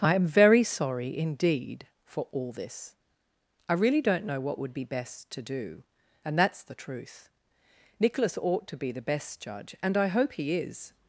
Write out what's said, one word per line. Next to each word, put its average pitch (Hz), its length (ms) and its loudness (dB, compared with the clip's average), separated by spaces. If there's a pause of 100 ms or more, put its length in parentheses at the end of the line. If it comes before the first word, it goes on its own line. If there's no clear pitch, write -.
'I 165 120 6
am 190 100 4
very 208 380 8
sorry, 131 520 -2
indeed, 147 720 0 (200)
for - 260 -6
all 127 200 -4
this. - 440 -12 (720)
I 170 40 4
really 240 280 4
don't 202 240 2
know 139 140 -2
what 135 180 -4
would 131 160 -8
be 131 120 -6
best - 480 -8
to 135 100 -10
do, 113 420 -8 (400)
and 156 140 -2
that's 185 240 2
the - 120 -16
truth. - 540 -14 (720)
Nicholas 226 380 0
ought - 300 -2
to 143 100 -12
be 127 140 -4
the 120 100 -8
best 147 400 -6
judge, 104 400 -12
and 190 160 0
I 196 100 2
hope 233 240 0
he 156 240 -4
is. - 380 -8 (140)